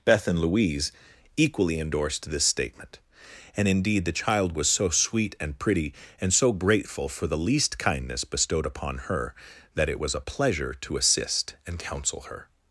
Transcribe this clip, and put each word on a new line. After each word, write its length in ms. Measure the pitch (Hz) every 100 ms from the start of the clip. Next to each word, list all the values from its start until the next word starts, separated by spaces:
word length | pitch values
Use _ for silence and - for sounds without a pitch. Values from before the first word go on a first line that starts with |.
Beth 220 | - 107 -
and 120 | 87
Louise 520 | 82 104 95 71 - - - - - -
equally 420 | 156 - 90 80
endorsed 500 | 78 73 76 - -
this 160 | 76
statement; 540 | - - 62 - - - _ - - - -
and 120 | - 101
indeed 380 | 95 98 101
the 60 | 87
child 440 | 82 - 107 92
was 140 | 78 73
so 200 | - 95
sweet 460 | - - 113 104 -
and 200 | 76 73
pretty 340 | - 92 76 - - -
and 140 | 95
so 180 | - 127
grateful 580 | 98 92 107 - - 69
for 180 | - 80
the 100 | 78
least 400 | 87 143 - -
kindness 460 | - 71 64 60
bestowed 420 | - - - 82
upon 320 | 76 - 71 67 -
her 260 | 85 60 - - - -
that 140 | - 76
it 120 | 69
was 160 | 73
a 60 | 76
pleasure 540 | - - 139 82 65
to 240 | 64 - 69
assist 580 | - - - - - -
and 140 | - 87
counsel 420 | - 71 - - -
her. 200 | - - _ _